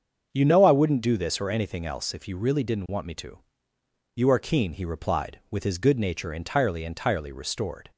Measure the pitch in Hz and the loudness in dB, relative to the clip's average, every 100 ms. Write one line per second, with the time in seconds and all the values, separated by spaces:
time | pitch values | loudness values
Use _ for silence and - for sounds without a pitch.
0 | _ _ _ 135 143 175 190 139 156 139 | _ _ _ 2 6 8 8 6 4 2
1 | 113 110 85 - 98 110 101 90 82 65 | 2 0 0 -4 -2 -2 -2 -4 -6 -6
2 | - - - 90 120 147 117 107 92 95 | -8 -8 -8 -4 -2 0 -2 -4 -4 -6
3 | 80 78 65 - _ _ _ _ _ _ | -8 -12 -12 -18 _ _ _ _ _ _
4 | _ - 127 123 - 160 95 78 85 80 | _ 0 4 4 2 0 0 -4 -6 -4
5 | - 80 - - _ 101 104 87 127 131 | -2 -2 -2 -14 _ -4 -4 2 2 2
6 | 98 82 87 78 82 143 117 85 82 80 | -2 -4 -8 -8 -2 0 0 -2 -8 -4
7 | 127 92 73 67 73 - 98 - - | -2 -2 -6 -10 -10 -6 -6 -8 -16